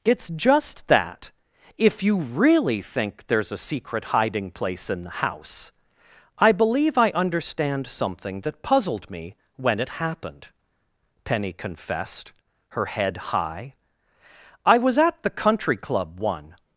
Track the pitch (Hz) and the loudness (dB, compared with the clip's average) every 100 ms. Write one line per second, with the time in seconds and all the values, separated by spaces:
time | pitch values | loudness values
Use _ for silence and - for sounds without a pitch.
0 | - 247 - 160 247 294 - - - 120 | 2 0 -2 0 4 4 2 -18 2 2
1 | 85 - - _ _ _ - - 226 - | 2 -12 -20 _ _ _ -20 2 2 4
2 | 196 202 131 123 269 330 185 107 - 131 | 0 0 -2 2 4 4 2 -2 -2 -4
3 | 104 - - 110 101 101 - 135 - 110 | -4 -6 -2 0 0 -8 -6 -8 -4 -8
4 | - 120 110 101 95 - 98 90 - 92 | 0 0 2 -2 -6 -4 -4 -4 -6 -6
5 | 87 - - 78 - - - _ _ _ | -6 -4 -4 -4 -14 -16 -16 _ _ _
6 | _ - _ - 220 180 220 254 302 254 | _ -20 _ 4 4 6 2 2 2 2
7 | 220 - 185 165 - - 143 139 131 - | 2 2 -2 -2 -6 -4 -2 -2 -6 -4
8 | 107 90 98 95 151 - - 269 185 107 | -4 -4 -8 -6 -8 -8 2 2 2 -6
9 | - 90 85 - _ - 127 104 131 - | -8 -12 -12 -16 _ -2 0 0 -4 -4
10 | 165 160 78 71 - _ _ _ _ _ | -6 -6 -12 -14 -20 _ _ _ _ _
11 | _ _ - 117 98 87 104 82 - 82 | _ _ -4 -2 -2 -6 -10 -10 -8 -6
12 | 95 - - _ _ _ _ - 101 - | -6 -10 -14 _ _ _ _ -6 -4 -2
13 | 98 87 - 101 80 82 131 _ _ _ | -2 -4 -4 -4 -4 -8 -14 _ _ _
14 | _ _ _ - - _ - 233 254 247 | _ _ _ -20 -20 _ 4 6 6 4
15 | 330 - 202 - 214 220 - 113 - 110 | 2 2 -6 0 0 2 0 -2 0 -2
16 | 85 87 104 80 76 87 _ | -2 -4 -4 -4 -10 -20 _